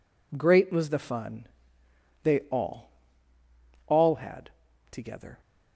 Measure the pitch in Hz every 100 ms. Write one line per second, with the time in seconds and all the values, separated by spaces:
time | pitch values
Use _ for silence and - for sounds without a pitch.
0 | _ _ _ 139 156 180 185 170 151 143
1 | - 117 110 110 113 _ _ _ _ _
2 | _ _ 156 143 - 127 95 113 - _
3 | _ _ _ _ _ _ _ _ _ 151
4 | 165 151 131 131 - _ _ _ _ -
5 | 113 104 - - _ _ _